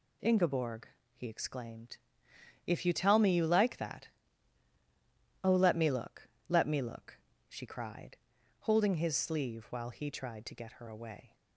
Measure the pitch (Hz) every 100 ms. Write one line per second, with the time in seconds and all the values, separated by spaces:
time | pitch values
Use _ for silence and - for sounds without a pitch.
0 | _ _ 226 226 170 131 120 113 - _
1 | _ _ 117 - - 131 117 113 117 -
2 | _ _ _ - - _ - 170 175 170
3 | 190 220 202 175 160 175 247 - 104 -
4 | - _ _ _ _ _ _ _ _ _
5 | _ _ _ _ 190 185 185 - 160 127
6 | - - - _ _ 170 - 151 120 -
7 | - - _ _ _ - 117 - 113 104
8 | 117 - _ _ _ _ - 220 208 170
9 | 165 151 - 160 131 113 - 123 120 -
10 | 147 - 127 110 113 117 113 - 113 110
11 | 113 104 117 _ _